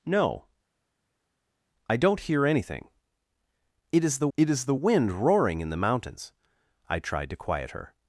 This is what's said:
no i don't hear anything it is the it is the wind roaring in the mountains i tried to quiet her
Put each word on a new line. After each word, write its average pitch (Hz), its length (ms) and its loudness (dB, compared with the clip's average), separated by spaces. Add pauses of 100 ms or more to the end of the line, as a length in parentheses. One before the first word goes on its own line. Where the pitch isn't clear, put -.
no 156 420 -2 (1400)
i 113 80 2
don't 190 260 2
hear 147 220 0
anything 143 440 0 (1040)
it 165 120 4
is 139 140 -2
the 147 180 0
it 151 120 4
is 135 140 -2
the 135 100 0
wind 139 380 2
roaring 107 480 2
in 80 80 -4
the 80 80 -4
mountains 104 560 -4 (560)
i 85 120 -2
tried 73 300 -6
to - 60 -8
quiet 85 360 -6
her - 220 -14 (140)